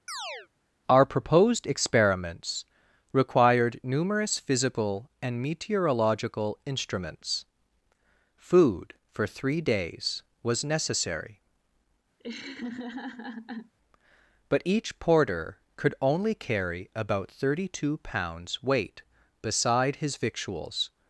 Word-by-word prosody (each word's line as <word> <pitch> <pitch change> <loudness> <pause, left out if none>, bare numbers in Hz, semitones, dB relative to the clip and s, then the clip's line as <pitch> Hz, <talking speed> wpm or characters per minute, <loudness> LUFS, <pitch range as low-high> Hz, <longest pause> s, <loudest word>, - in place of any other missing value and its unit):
Our 130 +1 +9
proposed 165 - +4
experiments 95 -11 +1 0.5
required 120 -2 +5
numerous 190 +11 0
physical 120 -3 -1
and 125 -2 -4
meteorological 115 - -1
instruments; 115 - -4 0.9
food - - +4 0.2
for - - -1
three 145 +6 -3
days 90 - -1 0.2
was 120 0 0
necessary; 145 -7 -2 3.1
but - - +2
each 205 +6 -1
porter 150 - +2 0.2
could - - 0
only 170 +12 +2
carry 95 - -4
about 105 -4 -3
thirty 160 +8 -2
two 150 0 -2
pounds 85 - -6
weight - - -1 0.4
beside 130 +3 +2
his 145 -3 -4
victuals. 115 -3 -4
130 Hz, 80 wpm, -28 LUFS, 110-155 Hz, 3.1 s, Our